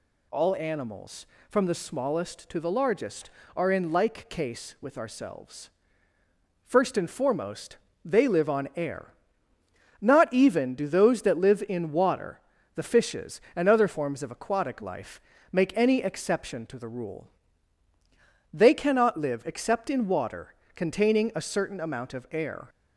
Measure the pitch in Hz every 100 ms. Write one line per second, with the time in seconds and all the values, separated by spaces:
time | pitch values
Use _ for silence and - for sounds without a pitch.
0 | _ _ _ 127 175 190 160 151 120 98
1 | 98 - - _ _ 208 185 165 - 151
2 | 131 160 175 - - 170 165 214 269 190
3 | 104 - - - - - 185 190 170 170
4 | 226 - - - 135 113 - - 135 127
5 | 110 - 101 - - - - _ _ _
6 | _ _ _ _ _ _ _ 247 254 214
7 | 165 - 277 180 101 101 - - _ _
8 | 170 196 269 170 151 139 139 - 165 85
9 | - _ _ _ _ _ _ _ _ _
10 | 202 294 339 254 269 170 127 127 147 175
11 | 214 226 208 160 190 202 208 180 165 147
12 | 185 143 - - _ _ _ - - 233
13 | - 104 - - - - 180 220 202 -
14 | 143 139 135 120 - 196 147 - 98 92
15 | 104 - _ _ _ 185 190 220 240 262
16 | 190 - - 165 - 127 113 127 117 120
17 | 107 - - _ _ _ _ _ _ _
18 | _ _ _ _ _ 151 226 - 285 262
19 | 240 160 147 117 165 - - 226 - 269
20 | 202 170 117 87 80 _ _ - 170 190
21 | 214 220 220 160 - 208 196 196 165 127
22 | 127 131 - 160 147 98 - _ _